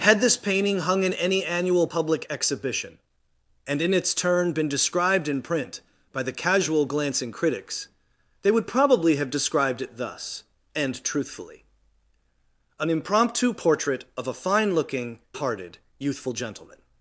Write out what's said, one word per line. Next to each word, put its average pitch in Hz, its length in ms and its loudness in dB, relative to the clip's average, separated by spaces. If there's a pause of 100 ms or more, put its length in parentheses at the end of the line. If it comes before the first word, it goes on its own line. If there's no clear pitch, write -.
Had 208 180 6
this 247 160 4
painting 202 440 0
hung 185 240 0
in 185 100 0
any 185 320 -2
annual 175 400 2
public 156 460 0
exhibition, 127 720 -4 (680)
and 147 140 -2
in 180 120 2
its 180 200 0
turn 175 400 2
been 156 160 0
described 175 580 0
in 139 140 -2
print 127 400 -6 (320)
by 131 100 -4
the 127 80 -4
casual 156 540 2
glancing 139 480 -2
critics, - 560 -4 (520)
they 202 100 4
would 226 140 2
probably 220 520 4
have 139 120 -2
described 135 520 0
it 113 160 -8
thus, - 460 -8 (300)
and 135 300 -4
truthfully: 92 600 -8 (1120)
"An 156 100 0
impromptu 220 640 2
portrait 147 540 0 (100)
of 127 100 -6
a 123 80 -2
fine 202 400 2
looking, 123 460 -2 (120)
hearted, 98 480 -6 (200)
youthful 135 320 -4
gentleman. 110 460 -10 (240)